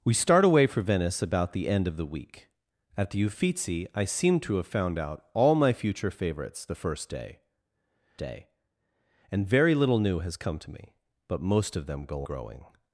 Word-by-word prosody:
We 120 -2 +2
start 180 +8 +6
away 160 -8 +8
for 125 -3 -1
Venice 95 -3 0
about 90 -1 -1
the 90 -3 -4
end 100 -2 +1
of 90 - -4
the 80 -1 -6
week. 75 -3 -13 0.5
At 100 0 -2
the 100 - -2
Uffizi 105 - -2
I 100 -1 -1
seem 180 - +2
to 110 -9 -4
have 90 - -2
found 90 -6 -3
out 75 -1 -8
all 150 - +6
my 140 -5 +4
future 105 -3 -4
favorites 85 -5 -7
the - - -7
first - - -6
day - - -11 0.8
day, 60 - -11 0.8
and 100 +1 -2
very 150 - +5
little 130 -5 +3
new 95 -5 0
has 85 0 -7
come 80 - -6
to - - -16
me; - - -20 0.3
but - - -5
most 100 +2 0
of 80 -5 -6
them 70 -1 -8
go 70 -1 -8
growing. 70 -1 -10
95 Hz, 195 wpm, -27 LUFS, 85-115 Hz, 0.8 s, away